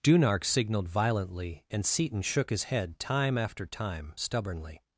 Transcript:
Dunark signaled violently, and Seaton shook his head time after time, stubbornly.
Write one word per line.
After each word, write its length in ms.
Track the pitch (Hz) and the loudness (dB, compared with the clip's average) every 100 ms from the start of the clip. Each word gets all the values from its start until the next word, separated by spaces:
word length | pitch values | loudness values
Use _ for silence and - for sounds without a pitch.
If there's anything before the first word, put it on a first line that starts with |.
Dunark 400 | 143 170 127 101 | 8 8 6 2
signaled 440 | - 135 110 107 90 | 2 0 2 -2 0
violently, 760 | 87 113 110 92 90 87 82 _ | 0 2 0 -2 -6 -8 -10 _
and 160 | 107 | -2
Seaton 380 | - - 165 104 | 0 0 0 -2
shook 260 | 92 147 131 | 0 0 0
his 140 | 107 | -2
head 340 | - 123 90 85 | -2 -2 -2 -8
time 400 | - 135 135 123 | -2 0 2 0
after 300 | 110 - 92 | -2 -6 -10
time, 480 | - 107 82 76 | -6 -6 -6 -10
stubbornly. 680 | - - 117 95 85 78 78 _ | -8 -4 -4 -4 -6 -8 -14 _